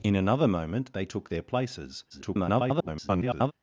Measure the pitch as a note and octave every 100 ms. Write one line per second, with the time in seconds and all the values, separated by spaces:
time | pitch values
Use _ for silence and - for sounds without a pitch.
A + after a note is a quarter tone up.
0 | G#2 G2 F#2+ C3 C#3+ F2 D#2+ G#2+ C3 F#2+
1 | F#2+ G2+ - E2+ - B2 C3 - C#2 C#2
2 | - C#2 - G2 F2 A2 B2+ D3+ E2+ D#2
3 | - F#2 F2 D2 C3+ -